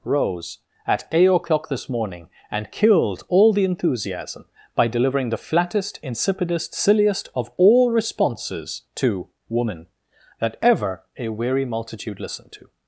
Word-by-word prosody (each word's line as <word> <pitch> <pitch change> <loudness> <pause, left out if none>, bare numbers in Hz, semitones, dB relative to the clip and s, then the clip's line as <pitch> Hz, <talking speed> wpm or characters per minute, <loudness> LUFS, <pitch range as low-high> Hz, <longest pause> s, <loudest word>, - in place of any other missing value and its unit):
rose, 90 -12 -2 0.3
at - - 0
eight 170 +4 +6
o'clock 170 -4 +1
this 135 -4 -4
morning 95 -9 -5 0.2
and 105 0 -5
killed 175 - +3
all 205 +5 +6
the 200 -1 +3
enthusiasm 125 - -3 0.3
by 115 - +4
delivering 130 +2 0
the 115 - -1
flattest, 175 - -1
insipidest, 170 - -2
silliest 210 -1 +3
of 120 -2 -3
all 240 +6 +7
responses 225 - -2
to 100 -9 -1 0.2
"Woman" 110 -8 -3 0.5
that 115 0 -3
ever 155 - +2
a 120 -3 -5
weary 125 +5 -1
multitude 115 -3 -6
listened - - -8
to. - - -17
130 Hz, 135 wpm, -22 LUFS, 115-185 Hz, 0.5 s, all